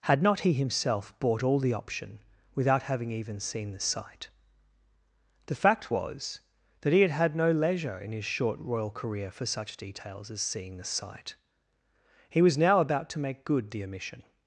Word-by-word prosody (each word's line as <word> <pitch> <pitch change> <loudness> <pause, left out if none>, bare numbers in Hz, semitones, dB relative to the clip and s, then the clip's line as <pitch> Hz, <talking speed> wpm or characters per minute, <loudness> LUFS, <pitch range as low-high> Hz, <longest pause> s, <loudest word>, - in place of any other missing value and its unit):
Had 140 +2 +5
not 205 -1 +5
he 180 -3 +4
himself 110 -6 -1
bought 115 -1 +1
all 135 +2 +4
the 130 -2 +2
option 105 -1 -7 0.4
without 135 0 +3
having 125 -4 -3
even 110 -2 -6
seen 105 0 -5
the 95 - -13
site? - - -3 1.2
The - - -4
fact - - +3
was - - -4 0.4
that 145 - +2
he 185 - +8
had 195 -3 +7
had 160 +1 +2
no 165 0 +3
leisure 160 -3 +1
in 100 +2 -10
his 110 -2 -6
short 115 0 -1
royal 115 -3 -3
career 105 -3 -6
for 125 +5 -7
such 110 -1 -3
details 100 0 -12
as 105 -2 -7
seeing 95 0 -3
the 90 - -14
site. - - -5 1.0
He 165 - +4
was 180 -5 +7
now 185 +5 +7
about 155 0 0
to 160 - -6
make 135 -2 -5
good 130 -9 0
the 105 -2 -7
omission. 95 -1 -9
125 Hz, 180 wpm, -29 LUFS, 105-150 Hz, 1.2 s, he